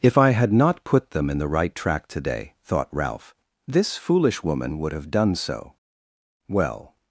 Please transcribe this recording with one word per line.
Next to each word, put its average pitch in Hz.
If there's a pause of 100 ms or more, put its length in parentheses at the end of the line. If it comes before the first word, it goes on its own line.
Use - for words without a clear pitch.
'If 123
I 135
had 117
not 135
put -
them 73
in 71
the 73
right 80
track 78
today,' 64 (120)
thought 80
Ralph, 67 (320)
'this 170
foolish 170
woman 73
would 78
have 76
done 104
so. - (760)
Well. 71 (140)